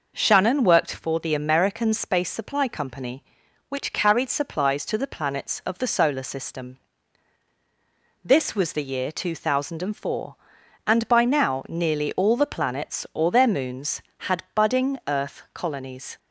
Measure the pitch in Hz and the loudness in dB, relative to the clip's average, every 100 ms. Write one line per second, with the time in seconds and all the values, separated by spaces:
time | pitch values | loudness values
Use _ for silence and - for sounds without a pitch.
0 | _ - - 202 202 285 208 170 - - | _ -4 4 6 6 4 6 6 4 -8
1 | 160 160 165 151 151 156 196 - 220 220 | -2 -2 0 -2 2 2 2 2 0 0
2 | - 185 180 - - 277 262 - 139 135 | 0 -2 -2 -6 -6 -2 -2 -4 -8 -6
3 | 127 131 _ _ _ _ _ - - - | -8 -10 _ _ _ _ _ -8 -6 0
4 | 208 214 180 - 285 - 139 143 - 214 | 2 2 0 -4 -4 0 0 0 -2 -4
5 | 269 - 147 139 - - - 180 254 - | -4 -4 -4 -4 -6 -8 -8 -4 -4 2
6 | 156 135 131 135 - - 127 127 _ _ | 2 0 -6 -10 -10 -10 -12 -14 _ _
7 | _ _ _ _ _ _ _ _ _ _ | _ _ _ _ _ _ _ _ _ _
8 | _ _ 175 302 - 214 170 - 135 131 | _ _ 4 4 4 -2 -2 -2 -4 -4
9 | 131 - 180 165 160 143 143 160 190 208 | -4 -4 -6 -2 0 0 -2 -6 -6 -4
10 | 185 123 - - _ _ _ _ - 226 | -4 -4 -6 -14 _ _ _ _ 0 0
11 | 220 233 240 294 175 131 - 170 165 151 | 4 4 4 2 0 -2 -4 -2 0 0
12 | 147 - 196 240 285 - 139 131 - - | -2 2 2 2 0 0 -2 -2 -6 -10
13 | - - 160 226 254 160 127 127 147 - | -8 0 2 4 4 2 -2 -6 -8 -10
14 | _ _ - 180 _ - 214 254 262 269 | _ _ -4 -4 _ 0 2 2 0 -4
15 | - 143 139 - - - 170 139 131 127 | -2 -2 -4 -10 -20 -6 -4 -4 -8 -12
16 | - - _ | -14 -18 _